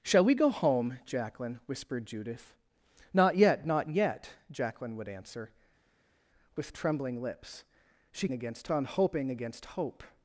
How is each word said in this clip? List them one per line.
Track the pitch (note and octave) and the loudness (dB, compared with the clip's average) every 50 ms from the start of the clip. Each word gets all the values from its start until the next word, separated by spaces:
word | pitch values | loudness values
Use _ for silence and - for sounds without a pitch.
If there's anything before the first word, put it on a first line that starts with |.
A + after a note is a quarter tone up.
| _ | _
"Shall | - - F#3+ F#3 | 6 6 6 8
we | A#3 C#4 | 6 6
go | C4 D#4 C#4+ | 6 4 2
home, | A3+ - - D3+ C3 B2 A#2+ A#2+ B2+ B2+ _ | 2 2 2 2 4 2 0 -2 -6 -10 _
Jacqueline?" | - - B2+ A2+ A2 - - B2 A#2 A#2+ A#2 _ | -6 -4 -4 -4 -6 -8 -8 -8 -8 -8 -10 _
whispered | - C3+ - - _ C3+ B2 A2 | -10 -10 -10 -6 _ -6 -6 -6
Judith. | - A#2 G#2+ G#2+ A#2 A#2 - - - _ _ _ _ _ _ _ _ _ _ - _ - | -6 -10 -8 -8 -8 -10 -10 -14 -20 _ _ _ _ _ _ _ _ _ _ -20 _ 4
"Not | F#3+ F#3 F#3 E3 | 6 6 6 8
yet | F#3 G#3 G3 C#3+ - C#3+ | 8 6 6 6 4 0
not | D#3+ D#3 D#3 - D#3 | 0 0 0 0 0
yet!" | D3+ F#3+ G#3 E3 G#2+ - - - - _ _ _ | 0 2 2 2 0 -4 -10 -18 -20 _ _ _
Jacqueline | C#3 - B2+ A2+ A2+ - B2+ A#2 A2+ | -6 -4 -4 -4 -4 -8 -10 -8 -8
would | A2 G#2+ G2+ | -8 -10 -10
answer, | G2 F#2+ - - - A#2+ A2 A2 _ _ _ _ _ _ _ _ _ _ _ _ _ _ _ _ _ _ _ _ _ | -12 -12 -14 -14 -12 -12 -12 -12 _ _ _ _ _ _ _ _ _ _ _ _ _ _ _ _ _ _ _ _ _
with | E3 D3 - - | -8 -8 -8 -10
trembling | - - D#3+ D#3 C#3 C#3 B2+ B2 A#2+ | -4 -2 -2 0 0 -2 -4 -4 -4
lips. | B2 A#2+ - - - - - - - _ _ _ _ _ _ _ _ _ | -6 -6 -8 -8 -14 -18 -18 -18 -20 _ _ _ _ _ _ _ _ _
She | _ - G3+ D#3+ | _ -6 -4 -4
against | C3 A#2 A#2+ A#2 A2+ - - - | -4 -4 -6 -8 -10 -10 -6 -4
on | E3 D3 C3+ | -2 -2 -2
hoping | A#2+ - - F#3+ F#3 - D3+ C3+ C3 | -2 0 0 0 2 0 -2 -4 -4
against | B2+ A#2 A#2+ A#2 - - - | -4 -6 -8 -10 -10 -12 -18
hope. | - - F#3+ E3 A#2+ - _ - - _ _ | -12 -6 -6 -6 -6 -8 _ -20 -20 _ _